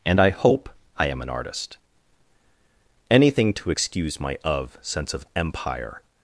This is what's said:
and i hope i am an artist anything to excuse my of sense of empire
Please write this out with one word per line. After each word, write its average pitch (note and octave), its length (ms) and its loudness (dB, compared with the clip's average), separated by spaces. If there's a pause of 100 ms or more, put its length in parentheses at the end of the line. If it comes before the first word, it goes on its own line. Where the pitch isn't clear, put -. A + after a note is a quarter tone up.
and F2+ 140 4
i G2 120 8
hope - 380 2 (280)
i D#2+ 100 0
am C2 140 -4
an B1 80 -8
artist - 480 -10 (1300)
anything B2+ 460 4
to - 160 -4
excuse D#2+ 500 -4
my C#2 240 -6
of C#2 380 -4
sense - 320 -6
of D#2 120 -8 (100)
empire B1+ 680 -6 (220)